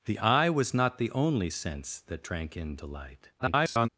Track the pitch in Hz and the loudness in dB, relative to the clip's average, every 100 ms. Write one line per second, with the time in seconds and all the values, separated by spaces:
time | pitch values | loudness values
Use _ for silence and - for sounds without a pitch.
0 | - 101 107 135 170 151 123 127 127 - | -4 0 4 6 4 2 2 2 2 2
1 | 117 127 156 135 85 - 85 73 69 - | -2 2 2 2 0 -2 -6 -6 -10 -14
2 | - 80 - 87 80 90 78 73 76 71 | -10 -10 -6 -6 -6 -6 -8 -8 -10 -10
3 | 67 67 - _ 127 135 160 117 117 | -12 -16 -20 _ 0 2 2 2 0